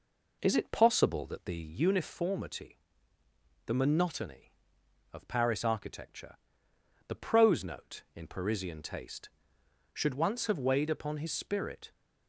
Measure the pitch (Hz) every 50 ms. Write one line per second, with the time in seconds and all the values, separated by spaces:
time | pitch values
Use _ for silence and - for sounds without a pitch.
0 | _ _ _ _ _ _ _ _ - 190 226 269 - _ - - 226 233 - -
1 | - 87 - 76 69 71 87 - _ - 87 85 80 78 80 98 151 185 202 190
2 | - - - - 170 185 196 143 - - - - 71 - - _ _ _ _ _
3 | _ _ _ _ _ _ _ _ _ _ _ _ _ - 120 127 131 143 151 165
4 | 180 175 - - 110 76 65 65 - _ _ _ _ _ _ _ _ _ _ _
5 | _ _ - 80 - - - 123 120 120 110 - - 113 113 104 - 98 - -
6 | 69 _ - - - - - _ _ _ _ _ _ _ _ _ _ _ _ _
7 | _ - 107 - - - - 226 226 220 170 107 95 87 73 - - _ - -
8 | _ _ _ - 82 - - 95 90 101 113 95 92 87 80 78 78 - 92 80
9 | 62 - - - - - _ _ _ _ _ _ _ _ _ _ _ _ _ -
10 | - 151 127 135 156 190 233 240 - - 208 160 127 131 131 139 151 151 156 -
11 | - 147 151 147 151 165 - - - _ 208 202 135 78 67 - - - _ _
12 | _ _ _ _ _